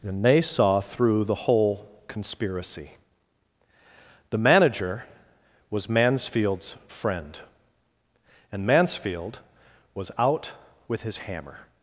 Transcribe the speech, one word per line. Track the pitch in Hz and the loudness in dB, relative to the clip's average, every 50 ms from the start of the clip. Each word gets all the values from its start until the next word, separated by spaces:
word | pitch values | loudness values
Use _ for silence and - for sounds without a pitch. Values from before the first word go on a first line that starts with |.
| - | -8
And | 101 95 98 104 | -8 -6 2 4
They | 123 139 160 | 4 4 4
saw | 160 - - - 110 98 95 98 | 2 0 2 4 4 4 4 2
through | 98 - - - 123 117 107 107 104 | 0 -4 -2 0 2 2 4 2 0
the | 98 104 | 0 -2
whole | - - - 123 110 107 104 101 98 - - - _ _ | -2 2 2 4 4 4 2 0 -4 -10 -20 -20 _ _
Conspiracy. | - - 107 101 - - _ 113 95 92 90 87 - - - 73 71 - _ _ _ _ _ _ _ _ _ _ _ _ _ _ _ _ _ _ _ _ - - - - _ _ _ | -12 -10 -10 -8 -8 -6 _ -6 -6 -4 -8 -8 -10 -12 -14 -14 -16 -20 _ _ _ _ _ _ _ _ _ _ _ _ _ _ _ _ _ _ _ _ -20 -20 -20 -20 _ _ _
The | - | -4
Manager | 110 113 127 160 196 185 143 107 - 98 90 95 123 - - - _ _ _ _ _ _ _ _ _ _ _ | 2 4 6 8 8 6 4 2 -2 -6 -6 -6 -8 -12 -18 -20 _ _ _ _ _ _ _ _ _ _ _
was | 107 104 - | -6 -6 -4
Mansfield's | - 113 113 117 123 135 131 - - - 117 107 101 98 90 - - - - - | 0 2 4 4 4 2 0 -4 -4 -2 0 0 0 -2 -4 -8 -14 -16 -16 -20
Friend | _ - - - 110 95 87 76 73 82 - - _ _ _ _ _ _ _ _ _ _ _ _ _ _ _ _ _ _ _ _ _ | _ -16 -6 -4 -4 -4 -4 -8 -14 -18 -20 -20 _ _ _ _ _ _ _ _ _ _ _ _ _ _ _ _ _ _ _ _ _
and | - 98 95 | -10 -6 0
Mansfield | 107 131 160 180 175 - - - 104 90 85 85 107 123 - _ _ _ _ _ _ _ _ _ _ _ | 2 4 4 4 2 -2 -4 -6 -6 -6 -6 -8 -10 -12 -16 _ _ _ _ _ _ _ _ _ _ _
was | 98 95 - - | -10 -10 -8 -2
out | - 120 135 151 156 - - - - - _ _ _ _ | 0 0 0 0 -2 -6 -12 -18 -20 -20 _ _ _ _
with | - 117 - | -8 -8 -6
his | - 113 101 - | -6 -8 -10 -10
Hammer. | - - 92 80 71 69 71 - - _ _ _ | -10 -10 -10 -10 -10 -14 -18 -20 -20 _ _ _